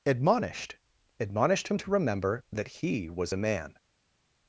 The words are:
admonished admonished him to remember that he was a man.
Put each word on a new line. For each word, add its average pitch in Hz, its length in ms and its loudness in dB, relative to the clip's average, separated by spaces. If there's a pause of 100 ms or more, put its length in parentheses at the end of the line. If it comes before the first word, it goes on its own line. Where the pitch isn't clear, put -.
admonished 139 680 2 (440)
admonished 117 480 2
him 208 100 0
to - 140 -4
remember 113 600 2
that - 180 -4
he 127 420 -4
was 87 240 -2
a 95 60 -2
man. 98 360 -2 (760)